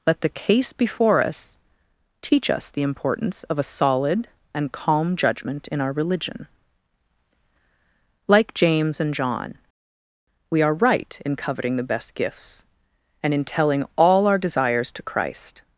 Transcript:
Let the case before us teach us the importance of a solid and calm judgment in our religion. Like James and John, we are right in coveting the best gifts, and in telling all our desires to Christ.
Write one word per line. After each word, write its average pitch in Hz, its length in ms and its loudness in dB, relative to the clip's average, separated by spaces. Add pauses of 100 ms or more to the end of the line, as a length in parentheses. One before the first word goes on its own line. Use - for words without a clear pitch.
Let 165 140 0
the 160 80 0
case - 440 0
before 220 480 2
us - 380 -4 (640)
teach - 280 0
us - 200 -2
the 143 140 -4
importance 139 640 -2
of 147 140 -4
a 143 40 -2
solid 143 680 0 (260)
and 147 160 -2
calm 165 460 0
judgment - 520 -2
in 143 120 -4
our 135 120 -2
religion. 160 540 -4 (1800)
Like 214 260 6
James 156 480 2
and 151 120 -2
John, 127 440 -4 (920)
we 160 120 2
are 156 120 4
right 202 520 0
in 143 100 -2
coveting 127 420 -4
the 123 60 -2
best 113 320 -6
gifts, - 500 -8 (580)
and 147 100 0
in 143 120 0
telling 147 400 0 (120)
all 185 300 6
our 196 120 2
desires 127 540 0
to - 100 -14
Christ. - 600 -6 (140)